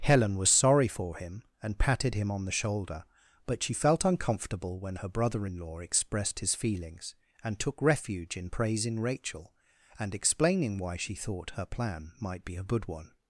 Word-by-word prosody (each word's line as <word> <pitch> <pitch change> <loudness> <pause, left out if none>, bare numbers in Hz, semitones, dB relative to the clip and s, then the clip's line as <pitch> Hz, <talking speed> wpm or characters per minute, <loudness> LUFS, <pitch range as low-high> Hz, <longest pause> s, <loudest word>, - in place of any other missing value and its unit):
Helen 120 -9 +5
was 95 0 +5
sorry 135 +3 +9
for 85 -3 -7
him, 90 +7 -11 0.2
and 105 -2 -6
patted 130 -3 +2
him 105 -1 -2
on 100 -1 -4
the 95 - -6
shoulder, 100 -8 -2 0.4
but - - -3
she - - 0
felt 160 +5 +4
uncomfortable 105 - -1
when 95 -1 -8
her 100 - -7
brother 115 +1 -1
in 95 -3 -6
law 85 -1 -11
expressed 100 +4 +1
his 95 - +2
feelings, 85 -7 -5 0.3
and 110 -4 -5
took 140 -2 -3
refuge 110 - +1
in 90 -1 -9
praising 110 +2 -1
Rachel, 125 +3 -5 0.4
and 105 -2 -5
explaining 150 - +3
why 90 -1 -5
she 100 +3 -5
thought 90 -4 -7
her 95 - -7
plan 85 -10 -6
might 90 -3 -7
be 90 - -10
a 95 - -8
good 105 0 -2
one. 80 0 -12
100 Hz, 185 wpm, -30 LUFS, 90-115 Hz, 0.4 s, sorry